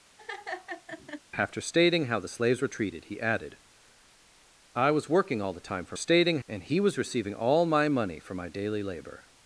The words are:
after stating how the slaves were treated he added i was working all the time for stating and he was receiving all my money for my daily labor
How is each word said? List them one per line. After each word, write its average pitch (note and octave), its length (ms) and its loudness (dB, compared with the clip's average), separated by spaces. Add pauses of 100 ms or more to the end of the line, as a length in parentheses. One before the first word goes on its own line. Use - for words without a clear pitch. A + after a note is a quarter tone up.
(1400)
after G#2 240 -2
stating E3+ 460 4
how A2+ 140 0
the F2 80 -8
slaves A#2+ 340 2
were C3+ 60 -2
treated F2 380 -4
he G#2 140 -10
added G#2+ 380 -2 (1160)
i C3+ 180 4
was D3 160 0
working D3 340 2
all F#2+ 120 -2
the F2 80 -12
time F#2 240 -4
for F#2 120 -10
stating E3 540 4
and F#2+ 160 -8
he E3 160 2
was G3+ 180 2
receiving G#2 360 -2
all C#3+ 320 4
my D3+ 240 4
money G#2 280 0
for - 160 -10
my F2 140 -6
daily G#2 340 -4
labor D#2+ 440 -10 (200)